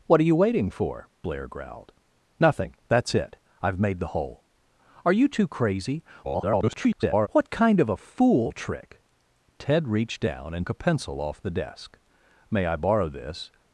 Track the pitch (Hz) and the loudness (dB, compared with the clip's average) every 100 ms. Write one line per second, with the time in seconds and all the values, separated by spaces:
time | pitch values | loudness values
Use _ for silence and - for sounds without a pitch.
0 | - 160 160 160 208 226 98 - 78 60 | 4 4 6 4 2 2 -2 -2 -6 -6
1 | - _ 90 69 64 69 65 58 - _ | -16 _ -8 -8 -8 -12 -14 -16 -20 _
2 | _ _ _ _ 160 - - - _ 120 | _ _ _ _ 2 4 -6 -8 _ 0
3 | - 110 71 - _ _ 92 92 104 90 | 2 -2 -2 -12 _ _ -4 0 0 0
4 | 82 82 67 60 _ _ _ _ _ - | -4 -4 -6 -10 _ _ _ _ _ -4
5 | 170 202 285 - 190 - 113 98 95 156 | 0 2 2 2 -2 0 0 0 -4 -8
6 | _ - - - 196 226 - - 247 - | _ -14 -6 -4 0 2 0 0 -2 0
7 | 107 104 104 311 - - 226 202 120 95 | 0 2 2 0 0 2 4 4 2 -2
8 | - - 254 165 113 - - - - - | -6 0 4 4 0 -4 -8 -8 -10 -20
9 | _ _ _ _ _ _ - 156 135 107 | _ _ _ _ _ _ 0 0 2 0
10 | 117 - 107 64 71 85 87 - - 156 | 0 -2 -4 -4 -8 -6 -4 -2 0 0
11 | - 69 73 - 101 87 71 - - - | -4 -6 -6 -6 -6 -6 -6 -10 -20 -20
12 | _ _ _ _ _ 107 87 82 87 107 | _ _ _ _ _ -2 0 0 0 0
13 | 82 69 62 90 - _ _ | 0 -6 -12 -12 -16 _ _